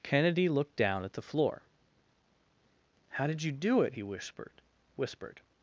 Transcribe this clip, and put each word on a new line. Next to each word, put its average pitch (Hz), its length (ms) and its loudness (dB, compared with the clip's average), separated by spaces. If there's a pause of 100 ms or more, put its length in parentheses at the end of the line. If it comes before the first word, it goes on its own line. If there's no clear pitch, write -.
Kennedy 170 460 2
looked 143 280 0
down 98 280 2
at 98 80 -10
the - 80 -8
floor. - 400 0 (1500)
"How 139 160 -2
did 156 160 -4
you 160 80 -2
do 196 300 2
it?" 123 140 0
he 110 100 -6
whispered - 500 -10 (420)
whispered. - 460 -8 (220)